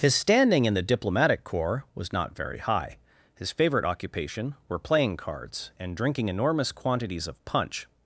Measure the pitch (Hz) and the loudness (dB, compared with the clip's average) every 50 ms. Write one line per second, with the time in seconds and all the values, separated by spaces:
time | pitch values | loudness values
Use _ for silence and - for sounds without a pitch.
0 | - 143 - - - - 208 254 269 240 190 147 120 110 101 95 90 95 123 - | 4 4 2 2 4 4 6 6 6 6 6 6 6 4 4 2 2 2 0 0
1 | - 101 90 113 147 156 123 - - - - 85 80 85 110 135 - _ _ 90 | 2 0 2 4 4 4 2 0 -2 -4 -2 -2 0 0 -2 -4 -6 _ _ -10
2 | 87 - - 92 82 - - - 76 65 62 - - - 110 92 71 - - - | -8 -4 -2 -2 -2 -2 -6 -8 -8 -6 -6 -6 -2 0 0 0 -2 -4 -12 -18
3 | _ _ _ _ _ _ _ _ - - - - 160 170 139 120 - 85 90 - | _ _ _ _ _ _ _ _ -10 -8 0 2 2 2 2 2 0 0 -2 -4
4 | - - - 92 76 71 - 110 110 143 143 _ _ _ - 85 - - 214 208 | -6 -6 -6 -6 -6 -4 -6 -6 -6 -6 -8 _ _ _ -6 -6 -2 2 2 2
5 | 139 107 87 76 - - 78 67 62 - - - - - _ _ 92 90 87 - | 2 2 -2 -4 -8 -8 -10 -10 -10 -12 -12 -12 -12 -12 _ _ -8 -8 -4 -2
6 | 113 143 143 135 113 101 90 95 117 151 160 156 131 - - - - 131 127 123 | -2 -2 0 -2 -2 -2 -2 0 0 0 0 0 -2 -4 -6 -6 -4 -2 -2 -2
7 | 117 101 90 85 80 82 71 _ _ - - 135 98 - - - - _ _ _ | -4 -6 -6 -6 -6 -8 -12 _ _ -2 -2 -2 -2 -2 -8 -12 -12 _ _ _
8 | _ | _